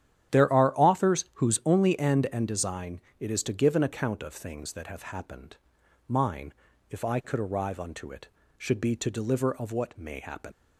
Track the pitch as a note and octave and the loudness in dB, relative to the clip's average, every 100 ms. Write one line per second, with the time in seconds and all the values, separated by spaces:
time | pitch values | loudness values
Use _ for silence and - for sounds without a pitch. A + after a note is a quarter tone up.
0 | _ _ _ C3+ C#3 C3 C3 - D#3+ F#3 | _ _ _ 6 8 6 4 6 4 6
1 | F#3+ F3 - - A#2+ A2 - F#3 F#3+ - | 2 0 -4 0 0 2 4 4 4 2
2 | C#3+ C#3 C3 A#2+ A2 G#2 G2 F#2 F2+ F2 | 2 2 2 -2 -2 -2 -4 -4 -8 -12
3 | _ _ A2 A2 - G2 C#3+ D#3 C#3+ - | _ _ -4 -2 -2 4 4 4 0 -2
4 | B2 G#2 D#2 - F2+ D2+ D2 F2 D#2+ E2+ | -4 -4 -8 -12 -12 -10 -10 -10 -10 -12
5 | - F#2+ - C2 C#2 - _ _ _ _ | -8 -10 -10 -16 -18 -20 _ _ _ _
6 | - B2+ B2+ D2 C#2+ _ _ _ _ - | -2 0 0 -4 -12 _ _ _ _ -6
7 | A2+ B2 - A#2+ G2 G2 G2 F#2 F2 D#2 | -2 -2 -2 -6 -2 -2 -4 -6 -10 -10
8 | D2 C2+ - _ _ _ - A2 A#2 A2+ | -14 -14 -18 _ _ _ -2 0 0 0
9 | B2 A2 G#2+ B2+ C3 - A2+ A2+ A#2+ - | -4 -4 -2 0 0 -2 -6 -4 -6 -8
10 | D#2 C#2 - C#2+ - - _ | -12 -10 -12 -14 -14 -18 _